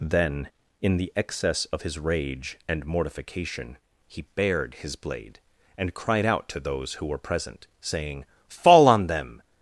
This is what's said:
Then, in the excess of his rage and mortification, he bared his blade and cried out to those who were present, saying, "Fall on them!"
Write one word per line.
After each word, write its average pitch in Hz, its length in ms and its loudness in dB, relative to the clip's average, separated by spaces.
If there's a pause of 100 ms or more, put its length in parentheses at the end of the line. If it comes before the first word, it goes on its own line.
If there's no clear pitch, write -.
Then, 78 460 0 (320)
in 95 160 2
the 90 180 -2
excess - 580 -2
of 78 100 -6
his 78 160 -6
rage 73 580 -4 (120)
and 76 180 -4
mortification, 80 880 -6 (300)
he - 160 -14 (140)
bared 85 380 0
his 73 200 -10
blade 57 460 -10 (360)
and 92 160 -2
cried 110 320 0
out 110 240 0
to - 100 -8
those 69 340 -6
who 78 140 -8
were 71 100 -4
present, - 480 -6 (160)
saying, 82 420 -6 (240)
"Fall 160 400 8
on 104 200 6
them!" 67 340 -6 (200)